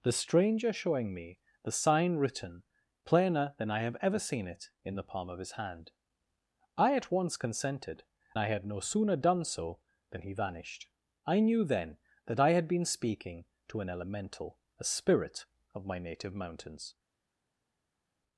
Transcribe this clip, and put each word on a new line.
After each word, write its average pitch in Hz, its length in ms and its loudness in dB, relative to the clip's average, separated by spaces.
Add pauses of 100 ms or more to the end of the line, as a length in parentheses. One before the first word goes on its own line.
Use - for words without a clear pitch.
"The 123 80 4
stranger 214 600 4
showing 123 400 0
me 87 260 -10 (240)
the 110 80 -2
sign 160 440 4
written 98 480 -2 (420)
plainer 160 540 4
than 110 100 0
I 107 120 0
have 117 200 -2
ever 190 160 2
seen 113 300 -4
it - 240 -12 (120)
in 98 120 -4
the 98 80 -4
palm 90 260 -6
of 90 80 -10
his 92 160 -10
hand, 87 380 -10 (840)
I 247 200 4
at - 160 -2
once 180 260 0
consented, 123 640 -4 (360)
I 107 100 2
had 101 160 0
no 104 160 -4
sooner 208 360 2
done 170 280 4
so 85 360 -6 (300)
than 87 120 -10
he 98 100 -10
vanished. 95 560 -8 (380)
I 185 140 4
knew 220 240 4
then 90 340 -2 (260)
that 120 160 -2
I 151 100 8
had 170 160 4
been 175 200 0
speaking 92 580 -4 (240)
to 107 120 -4
an 92 100 -4
Elemental 92 680 -8 (200)
a - 60 -12
spirit - 600 2 (280)
of 95 120 -10
my 92 120 -4
native 87 360 -8
mountains." 82 600 -10 (1400)